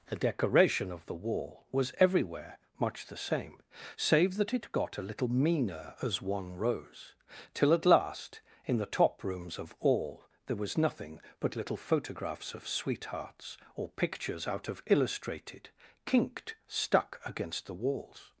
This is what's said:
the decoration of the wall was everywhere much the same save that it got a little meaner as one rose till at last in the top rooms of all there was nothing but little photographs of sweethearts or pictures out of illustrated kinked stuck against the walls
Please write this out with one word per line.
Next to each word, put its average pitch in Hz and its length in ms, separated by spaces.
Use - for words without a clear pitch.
the - 100
decoration 117 720
of 87 140
the 87 100
wall 92 560
was 131 260
everywhere 90 600
much - 260
the - 120
same - 420
save 180 400
that 202 180
it - 180
got - 260
a 98 100
little 110 200
meaner 120 760
as 113 200
one 95 340
rose 95 580
till 147 200
at 170 120
last 117 560
in 123 120
the 107 200
top - 260
rooms 90 360
of 82 200
all 92 460
there 123 80
was 101 220
nothing 82 440
but - 160
little 110 220
photographs - 760
of - 140
sweethearts - 920
or 98 120
pictures - 600
out 101 200
of 104 200
illustrated - 840
kinked - 500
stuck - 560
against - 440
the 92 80
walls 117 540